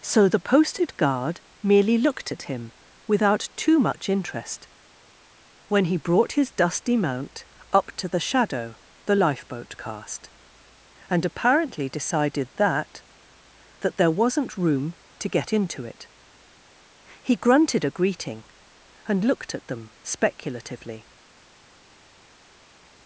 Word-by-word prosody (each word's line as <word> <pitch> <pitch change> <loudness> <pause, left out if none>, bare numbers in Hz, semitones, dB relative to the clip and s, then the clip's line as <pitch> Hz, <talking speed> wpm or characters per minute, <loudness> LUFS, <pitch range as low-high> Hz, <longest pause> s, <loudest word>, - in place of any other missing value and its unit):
So 210 -4 +5
the 205 +3 +2
posted 310 - +2
guard 140 +1 0 0.2
merely 205 +2 +5
looked 280 +3 0
at - - -7
him 120 -4 -8 0.3
without 210 -1 +2
too 320 -1 +5
much 220 - -1
interest 195 -2 -4 1.0
when 205 -2 +3
he 180 +1 0
brought 180 - +2
his 280 -3 +1
dusty 185 +7 +1
mount 140 - -3 0.3
up 195 0 +4
to 185 - -3
the 180 -1 -2
shadow 135 - -1 0.3
the 205 - +4
lifeboat 140 -10 -1
cast, - - -10 0.8
and 180 0 +1
apparently 245 - +1
decided 145 -2 -2
that 205 -1 0 0.8
that - - -2
there 175 -5 +4
wasn't 245 - 0
room 160 -1 0 0.2
to 200 - -4
get 220 - -2
into 205 -5 -1
it. - - -14 1.2
He 250 - +3
grunted 250 - +4
a 140 - +1
greeting 180 - -3 0.6
and 205 -2 +1
looked 275 +3 -1
at - - -12
them 115 -4 -10
speculatively. 115 -1 -5
185 Hz, 120 wpm, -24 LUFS, 145-225 Hz, 1.2 s, So